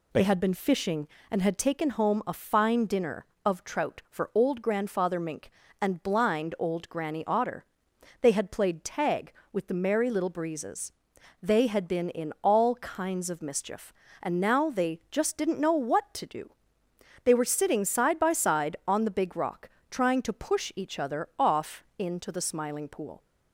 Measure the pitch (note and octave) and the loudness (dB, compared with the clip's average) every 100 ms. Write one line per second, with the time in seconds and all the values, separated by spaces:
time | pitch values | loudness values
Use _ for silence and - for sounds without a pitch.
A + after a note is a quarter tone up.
0 | _ - G3 F#3+ G3 F3+ - C4+ - D#3 | _ 2 2 2 0 0 2 2 0 -4
1 | D3+ - - G#3+ G3 F#3+ C4+ C#4 D#4 A3 | -6 -16 -4 0 0 2 -2 0 -2 2
2 | G#3+ G#3 F#3+ E3+ - G#3+ A3 A#3+ G#3+ G3 | 2 2 -2 -10 0 2 4 2 0 0
3 | E3 G#2+ - _ G#3 F#3 - - D#3 - | -2 -6 -12 _ -2 -2 -6 -4 -4 -6
4 | _ - - G#3 B3+ B3 A3+ G3+ G3+ - | _ -6 -2 2 2 0 -2 -2 -2 -2
5 | F3+ F3+ E3 D3 - _ _ _ G3+ F3 | 0 0 -4 -8 -14 _ _ _ -2 -2
6 | G3 G#3 A#3 D#3 D#3+ - E3 E3 - E3+ | 0 0 2 0 -4 -4 -4 -4 -6 -6
7 | D#3+ D#3 - G3+ A#3 - _ _ _ _ | -6 -6 -2 -2 -2 -6 _ _ _ _
8 | - - A#3+ G3+ G3 - F#3+ E3 - - | -20 4 4 4 -2 0 0 -2 -8 -2
9 | D4 D3 - - _ G3 - F3+ F#3 G#3+ | 0 0 -6 -20 _ -6 -4 -2 2 2
10 | B3 G#3 F3+ E3+ E3 D#3 B2 - - _ | 2 0 -2 -4 -6 -6 -10 -10 -12 _
11 | _ _ - _ F3+ G#3+ B3+ G#3 E3+ F3 | _ _ -20 _ 2 4 4 0 0 -2
12 | F3 - D#3 - G3 G#3+ A#3+ A#3+ - - | -2 -4 -8 0 4 6 4 0 -8 -6
13 | F#3 F#3 F3 E3+ D3+ C#3+ - - - _ | -4 -4 -4 -6 -6 -6 -8 -14 -16 _
14 | _ - - F3 G3 C4 D#4+ G#3+ E3+ E3 | _ -10 -2 0 2 2 2 0 -2 -4
15 | _ C4+ D#4 - D4+ C4+ D4+ E4 A#3 F#4+ | _ -2 -2 0 -2 2 2 2 2 0
16 | - - - A2 - _ _ _ _ _ | 0 -14 -10 -10 -12 _ _ _ _ _
17 | - - - A#3+ B3 - F#4+ A#3 G3 - | -20 0 4 6 4 0 2 2 0 2
18 | B3+ E4 D#4+ E4 G3 D#3 D3+ - - G3+ | 2 2 2 2 2 2 0 -4 -2 0
19 | A3 G3 F#3 E3+ C#3 - - _ _ - | 0 0 -2 -2 -6 -6 -20 _ _ 0
20 | B3+ C4 A#3 - - G4 - - F#3+ - | 2 2 -2 -8 -2 -2 -2 -8 -8 -6
21 | C#3 D3 - - C4 D#3 D#3+ - _ - | -4 -4 -6 2 2 2 -2 -16 _ -6
22 | F3 F3 - F3 - D#3+ D3+ D3 D3 - | -6 -4 -6 -6 -6 -6 -6 -8 -10 -12
23 | C#3+ D#2 _ _ _ | -12 -14 _ _ _